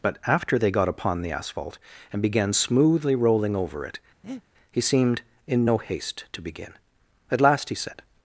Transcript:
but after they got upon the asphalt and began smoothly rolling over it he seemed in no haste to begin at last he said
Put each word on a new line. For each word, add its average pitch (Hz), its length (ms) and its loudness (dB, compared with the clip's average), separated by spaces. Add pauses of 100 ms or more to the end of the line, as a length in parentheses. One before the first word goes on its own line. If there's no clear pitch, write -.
but - 240 -2
after 131 320 2
they 110 140 2
got 95 180 2
upon 87 320 -2
the 85 100 -6
asphalt 73 460 -8 (340)
and 101 120 -2
began 104 300 2
smoothly 143 640 2
rolling 110 400 2
over 76 300 -4
it - 140 -14 (680)
he 123 120 -2
seemed 123 400 2 (260)
in 120 180 2
no 117 140 4
haste - 560 -8
to - 80 -14
begin 82 320 -12 (560)
at 127 140 2
last 139 260 4
he - 60 -6
said - 260 -12 (240)